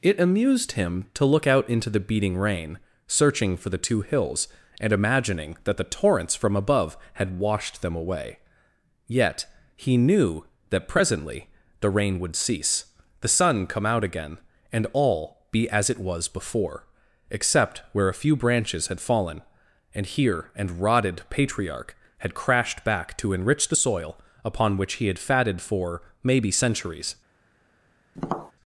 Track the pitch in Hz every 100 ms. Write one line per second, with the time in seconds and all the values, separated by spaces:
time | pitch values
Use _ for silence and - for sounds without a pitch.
0 | - - 180 196 254 254 - - 87 90
1 | 101 - 139 147 143 135 - 117 113 104
2 | 95 110 98 90 104 92 80 80 _ _
3 | - - 147 139 101 90 - 92 - 110
4 | 95 143 76 - - - _ - 107 104
5 | 104 131 113 87 76 80 - 101 - -
6 | 202 139 - - 107 101 98 139 80 -
7 | - - 95 90 104 107 - - 90 82
8 | 85 85 58 - _ _ _ _ _ _
9 | - 120 101 - - - _ _ 135 123
10 | 127 202 110 78 - _ _ 95 - -
11 | 190 92 76 60 - _ _ _ 104 101
12 | 101 92 90 80 - 92 - - - _
13 | _ _ 113 - 180 117 90 110 107 117
14 | 98 85 73 80 - _ _ 110 107 139
15 | 139 85 78 _ _ 110 113 104 104 123
16 | 92 85 - - - 113 87 69 - _
17 | _ _ _ 104 - 151 107 - - 104
18 | 95 - 147 143 120 120 110 82 - 90
19 | - 117 87 78 - _ _ _ _ -
20 | 98 - 131 85 - - 98 87 101 120
21 | 101 82 - - 139 - 92 64 - -
22 | _ _ - - - 123 117 - - 101
23 | - - 104 92 98 147 - - 135 95
24 | 78 - _ _ 113 - 110 95 95 -
25 | 104 90 - 131 113 90 - 101 90 85
26 | - _ 127 131 107 - 123 107 87 76
27 | - - _ _ _ _ _ _ _ _
28 | _ - - - - _ _